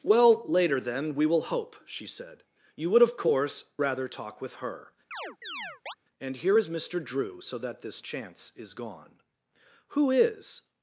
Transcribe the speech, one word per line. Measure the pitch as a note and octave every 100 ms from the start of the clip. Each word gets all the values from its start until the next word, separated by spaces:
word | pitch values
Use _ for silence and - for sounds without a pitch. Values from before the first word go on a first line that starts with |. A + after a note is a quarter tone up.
"Well, | - A3+ A#3+ A3+ D#3+
later, | F3 F3 C3+
then, | A2+ B2 D#3
we | C#3 D#3
will | E3
hope," | C#3 D3 G2 -
she | - - G#2+
said. | - E2+ D#2 _ _ _
"You | - E3
would | A3+
of | A#3
course | - E3 C3+ C#3 - - -
rather | C#3 C3 C3
talk | - G#2+ -
with | B2+
her. | - B2 D#2+ - _ _ - B4 G#4+ C6+ C6+ F#5+ C#5 - - _ _
And | C3 B2+
here | F3 G#3+
is | E3+
Mister | E3 - F3
Drew, | C3+ C3 A2 F2+
so | - A#2+
that | B2 A#2
this | A2+ -
chance | - C#3 G#2 F2 -
is | - G#2
gone." | - A#2 E2+ F2+ _ _ _ _ _ _ _ _
"Who | C#4+ C#4
is | C4 E3 E2 - - _ _